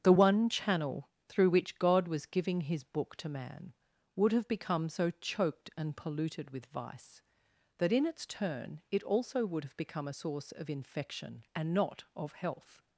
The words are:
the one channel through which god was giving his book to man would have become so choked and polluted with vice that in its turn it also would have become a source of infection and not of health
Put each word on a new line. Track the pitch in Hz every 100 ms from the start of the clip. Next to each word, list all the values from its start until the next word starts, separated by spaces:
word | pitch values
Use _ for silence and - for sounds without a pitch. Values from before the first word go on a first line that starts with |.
the | 190
one | 185 196 208 226
channel | - - 175 147 135 - _ _
through | - 185
which | 180 180 -
god | 180 185 175
was | 156 -
giving | 185 175 180
his | 143 160
book | - 151 - -
to | 156
man | 139 123 - - - _ _ _
would | - 208
have | 233 214
become | 214 - 165 160
so | - 175
choked | - - - 170 - - -
and | 156 147
polluted | 165 151 160 - 139
with | 131 -
vice | 143 120 127 - - _ _ _ _ _ _
that | 175
in | 247 320
its | 320 -
turn | - 196 131 98 151 _
it | 196
also | - 220 247 254 220
would | 160
have | 143 -
become | 165 160 143
a |
source | 143 165 147 -
of | - 156
infection | 143 127 - 143 - 143 117 - 165
and | 160
not | 180 185 - - -
of | 151
health | - 175 135 - - _